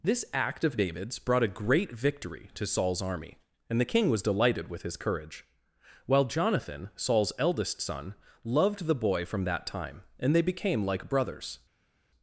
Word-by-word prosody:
This 225 +8 +1
act - - -1
of 145 -9 +1
David's 95 +4 -2
brought 125 0 +3
a - - +5
great 130 - +1
victory 140 +5 -3
to 105 - -4
Saul's 90 -2 +1
army, 95 -5 -6 0.3
and 115 +1 +2
the 125 - +2
king 230 -7 +4
was 110 -3 +2
delighted 110 +4 +2
with - - -9
his - - -5
courage; 75 0 -5 0.6
while 135 +1 +5
Jonathan, 105 -4 -1
Saul's 110 -3 +2
eldest 170 +6 0
son, 95 - -5 0.3
loved 180 - +2
the 160 - +4
boy 100 - 0
from 95 +1 -3
that 90 -1 -2
time, - - -7 0.2
and 135 +5 +2
they 170 - +6
became 180 - 0
like 95 -1 -3
brothers. 135 -2 -2
120 Hz, 170 wpm, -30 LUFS, 95-150 Hz, 0.6 s, they